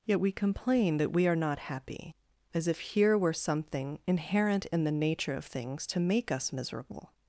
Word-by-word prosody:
Yet 205 -4 +3
we 195 +2 +2
complain 200 -2 +1
that 150 +1 0
we 175 +1 +4
are 170 - +4
not 155 -3 -1
happy, 150 +4 -9 0.4
as 165 0 -1
if 165 -1 0
here 210 +3 +4
were 170 -5 +2
something 150 -3 -3
inherent 195 +3 +2
in 165 -1 0
the 155 - +1
nature 155 -1 0
of 135 - -6
things 130 +3 -7
to 180 - -1
make 205 +8 +1
us 130 0 -1
miserable. 130 -2 -8
165 Hz, 190 wpm, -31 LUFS, 150-195 Hz, 0.4 s, we